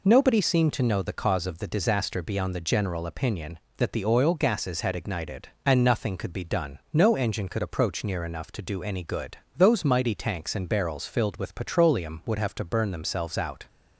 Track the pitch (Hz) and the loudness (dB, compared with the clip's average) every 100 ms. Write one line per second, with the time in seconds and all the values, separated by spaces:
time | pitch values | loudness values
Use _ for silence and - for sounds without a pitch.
0 | 190 247 269 220 - 165 160 - 123 101 | 6 6 6 2 2 2 2 2 0 2
1 | 95 - 107 92 90 82 98 104 101 101 | -2 0 0 2 -2 -6 -4 -2 0 0
2 | - 92 82 98 95 90 82 110 98 85 | -2 -4 -2 -2 -2 -2 0 0 0 -2
3 | 82 - 127 95 76 - _ _ 123 117 | -4 -2 -2 -2 -6 -12 _ _ -2 0
4 | 98 117 147 165 135 104 - 87 104 90 | 2 4 2 2 0 0 -4 -2 -2 -2
5 | 101 90 80 - - _ - 131 123 117 | -4 -4 -6 -10 -14 _ 2 4 4 2
6 | 110 92 92 92 85 95 73 69 _ 147 | -2 -4 -6 -6 -4 -4 -4 -12 _ 4
7 | 208 160 120 107 95 - 92 - 113 - | 4 4 0 -2 -4 -4 -4 0 0 0
8 | 104 90 85 82 82 - 95 98 95 92 | -4 -2 -4 -6 -8 -10 -6 -4 -4 -4
9 | 85 87 67 - _ 131 190 233 147 127 | -4 -6 -6 -12 _ 4 4 6 2 2
10 | 120 - - 87 - 104 90 107 87 73 | 2 0 -4 -4 -4 -4 0 0 0 -4
11 | - - 107 - - - 120 - 170 113 | -4 -2 -2 -2 -8 -6 -2 4 4 4
12 | 78 80 - 107 104 - 87 113 110 87 | -2 -8 -4 -2 -2 -4 -2 0 0 -2
13 | 80 92 82 - 78 69 - _ _ | -4 -4 -4 -4 -6 -8 -18 _ _